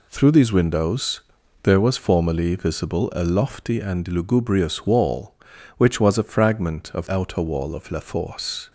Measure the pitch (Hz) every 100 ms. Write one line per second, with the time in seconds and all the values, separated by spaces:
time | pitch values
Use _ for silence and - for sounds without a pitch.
0 | _ - 139 156 117 95 85 80 80 123
1 | - - _ _ _ _ - 98 117 -
2 | - 90 85 82 85 87 82 - 82 85
3 | - - 87 92 139 - - 117 101 90
4 | 87 87 92 123 117 98 82 - - 117
5 | 82 60 - _ - - - _ 123 -
6 | 104 98 104 - 110 110 85 80 - -
7 | - 95 90 - 82 71 71 76 - 80
8 | - 85 82 - - - -